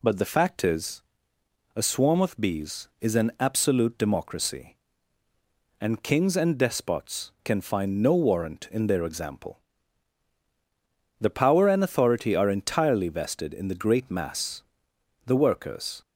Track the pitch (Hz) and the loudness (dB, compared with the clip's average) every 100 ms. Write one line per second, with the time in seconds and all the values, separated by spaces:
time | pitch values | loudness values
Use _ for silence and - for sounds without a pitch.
0 | 117 98 101 156 180 - 90 80 - - | 0 0 0 2 0 0 0 0 -6 -14
1 | _ _ _ _ _ _ _ 113 - - | _ _ _ _ _ _ _ -6 -4 2
2 | 139 170 185 - 104 80 78 - - _ | 2 4 0 -2 -4 -2 -8 -12 -16 _
3 | 113 113 110 - 135 - - 127 117 - | 0 2 0 0 -2 0 2 2 0 0
4 | 107 95 - 80 - 65 62 _ _ _ | 0 0 -4 -8 -8 -8 -16 _ _ _
5 | _ _ _ _ _ _ _ _ 107 113 | _ _ _ _ _ _ _ _ -4 -4
6 | - 147 190 180 170 135 123 - - 80 | 0 0 2 2 0 2 0 -2 -4 -6
7 | - - - _ - 104 - 101 98 98 | -6 -12 -12 _ -2 -2 -2 -4 -2 2
8 | 120 180 139 87 82 78 - 110 107 95 | 2 4 2 2 -2 -10 -10 -4 0 0
9 | 82 - 78 65 - - _ _ _ _ | -2 -6 -10 -10 -16 -16 _ _ _ _
10 | _ _ _ _ _ _ _ _ _ _ | _ _ _ _ _ _ _ _ _ _
11 | _ _ 107 - 131 165 202 196 190 - | _ _ -2 2 4 6 4 2 0 2
12 | 120 120 113 90 101 98 - - 156 113 | 2 2 0 2 2 0 -2 0 2 2
13 | 87 78 73 - 78 - 95 92 107 123 | 0 -4 -6 -8 -10 -8 -8 -4 0 0
14 | 123 90 73 - - - _ _ _ _ | 0 -6 -6 -8 -8 -10 _ _ _ _
15 | _ _ - 131 143 - - 52 - - | _ _ -2 2 2 0 -6 -10 -12 -14
16 | _ | _